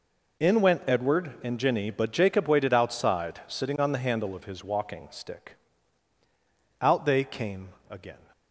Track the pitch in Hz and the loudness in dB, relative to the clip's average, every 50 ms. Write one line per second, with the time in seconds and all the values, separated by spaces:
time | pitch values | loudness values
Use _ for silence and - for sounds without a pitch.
0 | _ _ _ _ _ _ _ _ 147 175 220 226 196 185 175 156 - 139 127 120 | _ _ _ _ _ _ _ _ 2 4 4 6 6 4 4 2 2 0 0 2
1 | 123 135 151 180 180 151 113 - - 120 120 113 127 135 120 107 101 107 110 - | 2 2 0 0 -2 -6 -14 -10 -6 -6 -4 0 2 2 2 2 -2 -4 -2 -2
2 | 110 110 - - 180 196 - 170 151 147 151 147 135 131 123 120 120 120 - - | -2 -2 2 2 2 4 4 2 2 4 2 2 4 4 4 4 4 2 -2 0
3 | - 113 95 87 85 85 - - - - - - 135 127 143 143 143 147 143 127 | 0 0 2 0 -2 -6 -8 -12 -16 -14 -8 -6 -4 -4 -2 -2 0 -2 -2 -2
4 | 127 131 117 110 107 98 95 90 - 101 95 87 - 95 104 104 104 - 95 80 | -2 -2 0 0 -2 -4 -6 -10 -10 -12 -12 -12 -6 -4 -2 -2 -2 -4 -10 -12
5 | 76 80 - - - - 87 85 _ - - _ _ _ _ _ _ _ _ _ | -12 -16 -18 -16 -14 -14 -14 -14 _ -20 -20 _ _ _ _ _ _ _ _ _
6 | _ _ _ _ _ _ _ _ _ _ _ _ _ _ _ _ 123 139 175 - | _ _ _ _ _ _ _ _ _ _ _ _ _ _ _ _ 2 2 2 2
7 | 151 147 135 135 135 135 - - 117 104 98 95 95 95 90 _ _ _ 107 92 | 2 2 2 2 0 -2 -8 -8 -8 -8 -8 -10 -14 -16 -20 _ _ _ -18 -16
8 | 90 92 73 62 _ _ _ _ _ _ | -16 -18 -18 -18 _ _ _ _ _ _